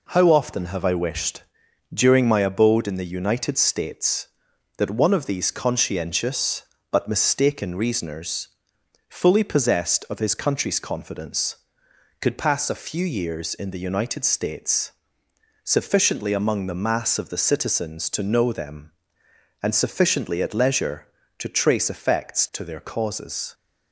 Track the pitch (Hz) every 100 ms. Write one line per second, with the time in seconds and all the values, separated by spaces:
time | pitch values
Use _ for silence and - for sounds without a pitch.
0 | - 180 175 156 - 98 87 92 92 90
1 | 85 80 - - _ _ _ _ _ 110
2 | 127 131 120 107 98 92 110 113 107 92
3 | 92 90 98 123 - 139 - - 78 -
4 | - - - _ _ _ _ - 104 107
5 | 160 190 131 92 87 - 127 123 127 95
6 | 85 - 120 139 - - _ _ _ -
7 | - 104 - - 139 143 92 90 117 113
8 | 80 76 85 - - _ _ _ _ _
9 | _ - 180 202 214 151 120 90 90 -
10 | - 104 107 - 147 143 101 - - 80
11 | 80 - 78 - - - _ _ _ _
12 | _ _ 135 117 156 139 - 117 - 165
13 | 180 113 85 80 82 - 101 90 90 95
14 | 120 - - - 80 78 - - - _
15 | _ _ _ _ _ _ - - - 196
16 | - 143 104 101 107 104 92 90 107 113
17 | 110 - 87 87 - 143 123 - 82 80
18 | - - 98 117 120 107 73 76 76 _
19 | _ _ _ _ _ _ 107 - 123 -
20 | 180 151 101 87 87 110 127 135 73 76
21 | _ _ _ _ 107 - 156 117 - 95
22 | - 92 - - - - 85 78 - -
23 | 110 - - - - - _ _ _